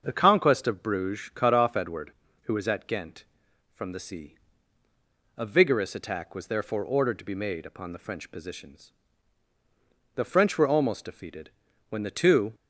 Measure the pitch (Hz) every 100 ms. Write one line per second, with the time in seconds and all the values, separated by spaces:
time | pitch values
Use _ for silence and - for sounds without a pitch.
0 | - - 185 208 151 131 123 98 110 98
1 | 95 104 - - 123 120 120 104 85 82
2 | 73 _ _ _ - 107 101 101 - 107
3 | 80 - _ _ _ _ _ _ 95 90
4 | - 90 76 _ _ _ _ _ _ _
5 | _ _ _ - 110 127 180 120 95 -
6 | - 90 - 95 - 107 - 107 85 139
7 | 127 98 - 98 104 85 78 - 90 87
8 | - 87 - 90 85 - 76 71 - _
9 | _ _ _ _ _ _ _ _ _ _
10 | _ - 120 185 202 - 143 151 131 101
11 | - - 85 78 78 _ _ _ _ 110
12 | 104 - 175 147 104 113